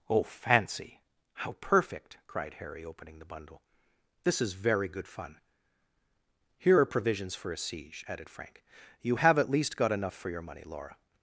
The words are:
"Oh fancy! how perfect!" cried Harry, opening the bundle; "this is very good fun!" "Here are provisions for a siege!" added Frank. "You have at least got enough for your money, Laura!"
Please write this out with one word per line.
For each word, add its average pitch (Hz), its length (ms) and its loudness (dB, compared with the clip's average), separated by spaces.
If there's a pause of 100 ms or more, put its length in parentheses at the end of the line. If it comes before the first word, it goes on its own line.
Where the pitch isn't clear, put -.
"Oh 110 140 4
fancy! - 800 0 (300)
how - 200 -8
perfect!" - 640 0 (100)
cried 76 280 -8
Harry, 78 280 -10
opening 80 360 -14
the 80 60 -16
bundle; 78 360 -14 (640)
"this 175 180 0
is 107 120 0
very 98 340 0
good 90 200 -10
fun!" 78 320 -12 (1200)
"Here 185 220 6
are 143 80 8
provisions 98 500 -2
for 90 180 -8
a 80 40 -6
siege!" - 520 -10
added 80 220 -10
Frank. - 340 -16 (360)
"You 120 160 0
have 156 240 6
at 139 120 2
least 143 260 0
got 113 160 2
enough 101 220 -2
for - 160 -8
your 85 120 -8
money, 78 220 -14
Laura!" 73 320 -12 (260)